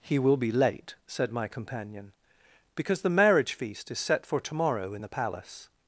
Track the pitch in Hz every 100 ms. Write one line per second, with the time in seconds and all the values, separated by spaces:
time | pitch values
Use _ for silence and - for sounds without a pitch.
0 | - 143 131 139 117 117 127 - - -
1 | - - 123 117 107 - 107 120 104 104
2 | 101 _ _ _ _ _ _ - 156 190
3 | 185 175 208 180 127 - 117 101 - 117
4 | - 156 - 147 - 156 165 113 95 104
5 | 107 - 113 92 - - - _